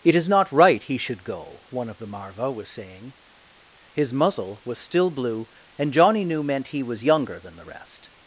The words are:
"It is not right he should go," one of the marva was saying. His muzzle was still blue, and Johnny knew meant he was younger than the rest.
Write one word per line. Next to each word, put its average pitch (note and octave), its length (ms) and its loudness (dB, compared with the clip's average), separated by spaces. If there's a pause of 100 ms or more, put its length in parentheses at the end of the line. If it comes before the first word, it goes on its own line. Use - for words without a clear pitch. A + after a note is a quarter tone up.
"It E3 120 6
is E3+ 120 2
not G3 240 2
right D3+ 300 6
he C3 160 -6
should A#2 260 -6
go," E2 460 -12
one B2 180 -6
of G#2+ 120 -12
the A2+ 80 -12
marva G2+ 440 -6
was G#2+ 180 -6
saying. G2 440 -8 (800)
His C3+ 220 -2
muzzle A#2+ 500 0
was A#2+ 140 -4
still F3+ 320 2
blue, A#2+ 400 -4 (280)
and C#3+ 140 -2
Johnny G3 320 6
knew D#3+ 180 -2
meant C#3 260 -2
he C#3+ 140 -4
was A#2 220 -6
younger C3 340 2
than E2+ 200 -16
the E2 80 -18
rest. - 440 -14 (160)